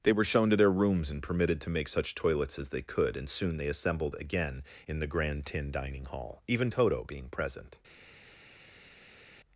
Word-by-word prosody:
They - - +6
were 110 0 +3
shown 110 -1 +5
to 105 - +5
their 105 -1 +7
rooms 95 -5 +2
and 70 -1 -7
permitted 85 -3 0
to - - -5
make 80 -3 -2
such - - +1
toilets 75 -2 0
as 70 -1 -7
they - - -5
could, - - -1
and 70 - -5
soon 85 0 +4
they 70 -1 -4
assembled 80 0 0
again 75 -3 -4 0.2
in 75 0 -6
the 75 - -3
grand 75 -2 -2
tin 70 -1 -4
dining 65 0 -7
hall, - - -11
even 120 +1 +1
Toto 115 - +2
being 70 -3 -12
present. - - -6
80 Hz, 190 wpm, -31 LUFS, 70-95 Hz, 0.2 s, their